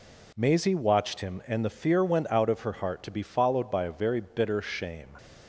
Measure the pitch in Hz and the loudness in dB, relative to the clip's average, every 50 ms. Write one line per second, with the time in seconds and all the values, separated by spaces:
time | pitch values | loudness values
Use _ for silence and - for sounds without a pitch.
0 | - - - - - - - 110 113 135 156 170 - 196 190 165 120 107 104 104 | -20 -20 -20 -20 -20 -18 -6 0 2 2 2 2 2 0 0 2 4 4 4 4
1 | 104 - - - - 92 90 92 - - 113 113 113 104 - - - 160 170 180 | 4 0 -8 -8 -8 -8 -8 -10 -6 -4 -2 -2 -2 -4 -4 -2 0 2 2 2
2 | 185 180 170 165 151 - 113 113 110 113 110 - - 113 98 - 98 92 90 - | 2 2 0 0 0 2 2 2 4 2 0 0 -2 -6 -4 -2 -4 -4 -4 -4
3 | - - 98 104 98 - - 127 123 127 131 131 120 113 - 92 90 87 82 - | -10 -8 -6 -6 -8 -4 0 2 2 2 2 0 -2 0 -2 -2 -2 -2 -2 -2
4 | 104 113 123 120 101 - - - 113 104 104 104 98 - - - 98 87 82 80 | -2 0 0 -2 -6 -6 -2 -2 0 0 0 -4 -4 -6 -8 -8 -8 -8 -10 -12
5 | 69 65 71 - - - - - - | -14 -18 -20 -20 -20 -20 -20 -20 -20